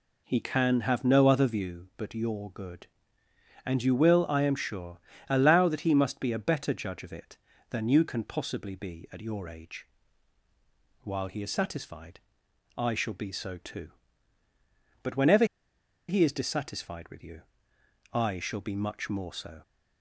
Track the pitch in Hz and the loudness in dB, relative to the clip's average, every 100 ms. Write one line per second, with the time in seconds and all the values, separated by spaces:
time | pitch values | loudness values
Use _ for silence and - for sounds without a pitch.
0 | _ _ _ 120 - 131 127 123 120 123 | _ _ _ -4 0 2 4 2 2 0
1 | 127 139 135 131 135 107 92 87 90 - | 4 8 8 6 4 2 -4 -8 -14 -10
2 | 107 110 113 107 104 92 95 87 - _ | -8 -4 -4 -4 -8 -10 -10 -12 -18 _
3 | _ _ _ _ _ - - 131 123 127 | _ _ _ _ _ -12 -2 0 2 4
4 | 165 175 175 143 143 139 - 98 87 85 | 6 6 4 2 2 0 -4 -8 -10 -14
5 | _ - - 135 139 170 180 151 170 143 | _ -20 -2 2 6 6 4 2 4 4
6 | 139 - 127 113 107 156 - 123 98 92 | 4 0 -4 -2 0 -2 -2 -4 -6 -8
7 | 85 82 - - _ _ _ 117 110 147 | -10 -12 -14 -20 _ _ _ -4 4 4
8 | 160 120 104 - - 123 101 95 95 82 | 4 -2 -4 -6 -4 -6 -8 -8 -10 -10
9 | - - 110 104 87 82 80 - - _ | -14 -10 -6 -6 -8 -12 -14 -16 -18 _
10 | _ _ _ _ _ _ _ _ _ _ | _ _ _ _ _ _ _ _ _ _
11 | 107 98 95 107 101 - 190 - - 80 | -8 -6 -6 -6 -6 -4 -4 -6 -10 -14
12 | 82 - _ _ _ _ _ - 120 110 | -16 -20 _ _ _ _ _ -4 -2 -2
13 | - 95 101 - 98 90 - 101 80 _ | -6 -6 -8 -8 -8 -10 -10 -12 -12 _
14 | _ _ _ _ _ _ _ _ _ _ | _ _ _ _ _ _ _ _ _ _
15 | - 127 139 208 226 _ _ _ _ _ | -6 2 6 6 4 _ _ _ _ _
16 | - 190 156 143 120 151 135 - - 85 | -4 2 2 2 -4 -4 -6 -10 -10 -12
17 | 82 90 82 80 _ _ _ _ _ _ | -12 -16 -14 -16 _ _ _ _ _ _
18 | _ 120 113 92 - 104 95 101 104 - | _ -2 -2 -2 -6 -6 -4 -4 -4 -4
19 | - 98 90 - 85 80 - _ _ _ | -6 -4 -6 -10 -14 -16 -20 _ _ _